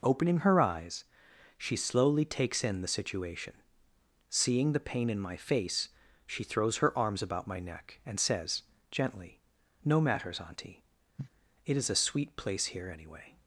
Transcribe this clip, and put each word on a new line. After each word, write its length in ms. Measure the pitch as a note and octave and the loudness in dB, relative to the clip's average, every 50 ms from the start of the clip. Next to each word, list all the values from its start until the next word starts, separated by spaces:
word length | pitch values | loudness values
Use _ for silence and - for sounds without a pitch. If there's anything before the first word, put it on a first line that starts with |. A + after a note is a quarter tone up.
| - | 4
Opening 360 | B2 C3 - E3 F3 F3 E3 | 4 4 4 4 4 4 6
her 200 | - G3 F#3+ F3+ | 6 6 8 8
eyes, 440 | C3+ F#2+ E2+ D#2+ E2 F2 - - - _ _ - - - - - - - _ | 6 4 2 -4 -8 -8 -10 -12 -12 _ _ -20 -20 -20 -20 -20 -20 -20 _
she 180 | _ - - A#2+ | _ -4 -4 -2
slowly 500 | G#2+ - - - B2 B2+ C#3+ D3 D3+ D3+ | -2 -2 2 4 6 6 6 6 4 0
takes 380 | D3+ - - C3 A#2 - - - | 0 0 0 0 0 0 0 0
in 180 | A2+ G2 F#2 | 0 0 -2
the 60 | F#2 | -2
situation. 640 | - - - F#2+ - - F#2+ F2+ F2 E2+ - - - - - _ _ _ _ _ _ _ _ _ _ _ _ _ _ | -2 -2 -2 -4 -4 -4 -4 -4 -4 -6 -8 -10 -12 -14 -18 _ _ _ _ _ _ _ _ _ _ _ _ _ _
Seeing 420 | - - - C3 B2 B2 C#3 D3+ | -2 0 2 2 2 4 2 2
the 80 | C#3+ C#3 | 2 0
pain 300 | - - - B2 A#2+ A#2 | -2 -2 -2 0 0 0
in 100 | G#2+ G2+ | 0 -2
my 180 | G2 F2+ F2 | -4 -4 -6
face, 520 | D#2+ - - D3+ B2 F#2 F2 - - - - - - - - - _ _ | -10 -2 0 0 0 0 0 -2 -2 -4 -4 -10 -20 -20 -20 -20 _ _
she 180 | - - - A2 | -10 -8 -8 -6
throws 340 | - - A2 G#2+ A2+ A2 | -2 0 0 2 2 2
her 200 | - D3+ D3 - | 2 2 2 2
arms 240 | C3 A#2 G#2+ G2+ F#2+ | 2 0 0 0 -2
about 260 | G#2+ F2+ F#2 F2+ - | -4 -4 -4 -4 -4
my 120 | G2 F#2+ F2+ | -6 -8 -8
neck 400 | F2+ F2 E2 E2 - - - - _ | -8 -8 -10 -12 -14 -18 -20 -16 _
and 140 | - G#2 G2 | -8 -4 -2
says, 440 | - - A#2+ F2+ E2 - - - - _ _ _ _ _ | 0 0 0 -2 -2 -4 -6 -6 -6 _ _ _ _ _
gently, 520 | - - C3+ C3 - G2 F2+ E2+ - _ _ _ _ _ _ _ _ _ - | -2 -2 -2 -2 -2 -8 -16 -16 -18 _ _ _ _ _ _ _ _ _ 2
"No 160 | D3 D3+ D#3+ | 2 4 4
matters, 400 | D#3+ C3+ A2 - - E2+ F2 - | 4 4 2 0 -2 -6 -8 -8
auntie; 440 | F2 D#2+ D#2 - - G2 F#2+ - _ _ _ _ _ _ _ - C#3 - _ _ _ _ _ _ _ | -10 -10 -12 -14 -14 -14 -18 -18 _ _ _ _ _ _ _ -12 -12 -12 _ _ _ _ _ _ _
it 100 | - C#3 | -2 0
is 140 | C#3 B2+ - | 0 0 0
a 60 | G2+ | 0
sweet 400 | - - - - D3 D3 - _ | 0 0 0 0 -2 -4 -4 _
place 320 | - - G#2+ F#2+ F#2+ - | -8 -6 -4 -4 -4 -4
here, 220 | - - F#2 F2+ F#2 | -6 -6 -8 -8 -8
anyway." 460 | E2+ D#2 D#2+ D#2 D#2 C#2+ - - - _ _ | -10 -12 -14 -18 -18 -18 -20 -20 -20 _ _